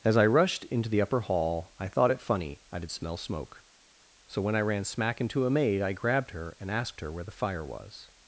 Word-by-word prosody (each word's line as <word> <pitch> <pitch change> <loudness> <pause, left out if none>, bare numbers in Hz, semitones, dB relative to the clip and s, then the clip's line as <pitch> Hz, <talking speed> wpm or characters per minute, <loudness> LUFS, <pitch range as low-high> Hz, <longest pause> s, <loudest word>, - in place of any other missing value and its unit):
As 110 0 +5
I 105 - +9
rushed 160 - +5
into 115 -2 -1
the 105 -1 +3
upper 120 +5 +1
hall, 85 -4 -1
I 95 - -5
thought 125 +6 +5
it 130 0 +1
funny 85 -11 -2
I 90 - -6
did 85 -2 -8
smell 85 +2 -6
smoke, - - -8 0.6
so - - -3
when 105 +2 +1
I 110 - +3
ran 105 -2 0
smack 115 0 -1
into 130 +2 0
a 125 - +2
maid 135 -9 +3
I 95 -1 +1
grabbed 125 +7 +1
her 80 0 -9
and 95 -1 -8
asked 115 +2 -3
her 75 - -7
where 85 +2 -8
the - - -11
fire 90 -6 -3
was. 65 - -13
105 Hz, 240 wpm, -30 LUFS, 90-120 Hz, 0.6 s, I